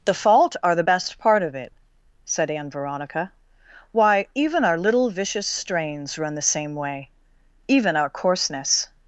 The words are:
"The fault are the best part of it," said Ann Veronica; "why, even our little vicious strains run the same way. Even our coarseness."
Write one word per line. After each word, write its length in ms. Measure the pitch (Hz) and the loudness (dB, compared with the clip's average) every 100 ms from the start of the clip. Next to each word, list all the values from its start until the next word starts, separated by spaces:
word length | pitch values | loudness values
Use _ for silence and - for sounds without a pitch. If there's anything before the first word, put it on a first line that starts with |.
"The 80 | - | -2
fault 400 | 185 220 226 339 - | 0 4 6 4 0
are 120 | 180 | 0
the 80 | 170 | 2
best 380 | 165 180 - - | 2 0 -2 -2
part 240 | 226 214 | 2 2
of 120 | 165 135 | 0 -6
it," 160 | 123 _ _ _ _ _ | -12 _ _ _ _ _
said 260 | - - 151 | -8 -2 -2
Ann 200 | 151 147 | -2 -6
Veronica; 640 | 143 139 143 143 160 190 _ _ _ _ - _ | -8 -6 -6 -6 -6 -6 _ _ _ _ -20 _
"why, 360 | 226 214 202 - | 4 4 4 0
even 280 | 262 302 330 | -2 0 2
our 140 | 208 165 | 2 4
little 340 | 196 240 254 | 2 4 2
vicious 360 | 185 196 208 202 | -2 -4 -4 -6
strains 720 | - - 180 156 147 139 - | -6 -4 -4 -4 -8 -10 -6
run 160 | 156 | -4
the 60 | 151 | -2
same 340 | 143 156 151 | -2 -2 -4
way. 360 | 147 143 139 135 _ _ _ _ _ - | -6 -6 -8 -14 _ _ _ _ _ 0
Even 300 | 269 202 156 | 2 2 0
our 120 | 143 | -2
coarseness." 800 | - 185 185 - 139 139 - - _ | -2 0 0 -2 -4 -2 -2 -4 _